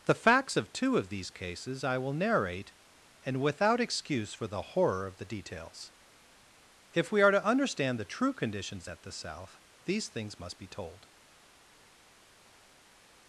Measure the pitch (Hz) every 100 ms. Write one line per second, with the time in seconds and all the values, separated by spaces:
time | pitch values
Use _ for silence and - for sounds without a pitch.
0 | - 147 220 254 262 - 107 - 262 226
1 | 92 101 90 - 90 87 123 131 135 127
2 | 131 147 208 196 95 90 - - - -
3 | - - - 131 143 143 208 240 240 -
4 | - 135 104 - 110 95 - 185 170 95
5 | 95 92 98 107 - 87 82 - - -
6 | - - - - - - - - - 170
7 | 165 208 202 196 196 262 269 - 135 123
8 | 104 - 262 269 120 101 - 95 82 87
9 | 98 - 87 78 95 - - - - 208
10 | - 120 104 - 90 - 95 - 85 90
11 | - - - - - - - - - -
12 | - - - - - - - - - -
13 | - -